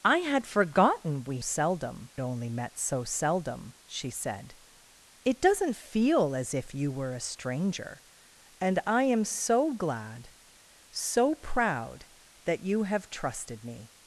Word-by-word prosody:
"I 310 - +7
had 285 -7 +1
forgotten 170 - +4
we 135 0 -5
seldom 155 -3 -1
only 125 -2 -4
met 120 +1 -6
so 130 -3 0
seldom," 160 +8 -1
she - - -6
said; - - -6 0.7
"it 255 +1 +2
doesn't 375 - +4
feel 230 - +3
as 130 +2 -3
if 130 -2 -4
you 140 0 -2
were 130 -1 -5
a 125 - -8
stranger; 155 +12 -4 0.6
and 185 -1 +2
I 240 +5 +4
am 235 -5 +4
so 235 +6 +3
glad, 120 - -5 0.6
so 255 +6 +3
proud, 230 - -2 0.4
that 170 - 0
you 205 +3 0
have 205 0 -2
trusted 120 -3 -6
me. 115 -1 -13
170 Hz, 135 wpm, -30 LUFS, -, 0.7 s, I